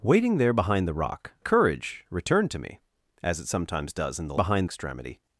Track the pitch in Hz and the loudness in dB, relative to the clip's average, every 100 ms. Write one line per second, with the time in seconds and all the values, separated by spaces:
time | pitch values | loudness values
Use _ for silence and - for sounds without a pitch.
0 | 104 196 240 190 120 117 98 98 87 78 | 6 4 4 4 4 4 2 2 2 0
1 | 76 - - _ - 233 113 67 - - | -2 -4 -14 _ 2 4 4 2 -8 -14
2 | _ 90 - 185 202 76 60 - _ _ | _ -6 2 2 2 -4 -10 -14 _ _
3 | _ _ - 82 - 98 85 78 73 - | _ _ -4 -4 -4 -4 -2 -4 -4 -4
4 | 71 65 78 71 90 101 92 - 73 64 | -6 -4 -4 -2 0 0 0 -4 -10 -10
5 | 60 62 _ | -12 -16 _